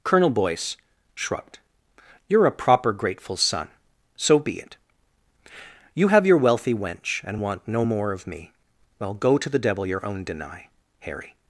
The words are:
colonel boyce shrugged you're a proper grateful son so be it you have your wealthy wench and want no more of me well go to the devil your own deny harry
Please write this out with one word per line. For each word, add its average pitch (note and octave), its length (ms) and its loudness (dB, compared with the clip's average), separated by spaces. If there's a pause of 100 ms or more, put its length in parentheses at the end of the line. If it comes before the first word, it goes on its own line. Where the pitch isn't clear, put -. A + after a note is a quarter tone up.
colonel F3+ 280 4
boyce F#2 460 -2 (360)
shrugged - 460 -8 (680)
you're G3+ 200 4
a C3+ 40 4
proper B2+ 400 2
grateful G2 460 -6
son - 300 -2 (480)
so - 240 4
be B2+ 200 -6
it - 180 -20 (1160)
you F#3+ 160 2
have G3+ 180 4
your F#3 120 6
wealthy A#2+ 360 2
wench G2 500 -6
and G#2 180 -6
want G2+ 260 -6
no A2+ 200 -2
more G#2 280 0
of F#2 160 -10
me E2 240 -14 (460)
well G2+ 160 -6
go B2+ 240 2
to C#3+ 120 -4
the C#3 100 0
devil G2 260 0
your F#2 200 -4
own G2 180 -6
deny D#2+ 460 -12 (300)
harry - 360 -14 (140)